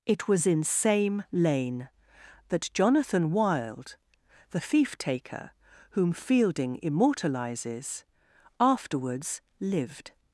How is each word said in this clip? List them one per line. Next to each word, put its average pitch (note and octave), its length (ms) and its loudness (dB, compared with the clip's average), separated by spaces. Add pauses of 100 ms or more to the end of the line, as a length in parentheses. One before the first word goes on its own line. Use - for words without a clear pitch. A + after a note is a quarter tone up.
It - 220 0
was G3 200 4
in D#3+ 160 4
same G3+ 680 0
lane C3 580 0 (580)
that - 260 -4
Jonathan F#3+ 580 4
Wild, D3+ 680 -2 (540)
the F3 80 -2
thief - 380 0
taker, - 540 -6 (400)
whom F3 220 0
Fielding E3+ 680 0
immortalises, C3 1200 -2 (560)
afterwards C#3+ 840 -2 (180)
lived. F#3+ 520 -4 (220)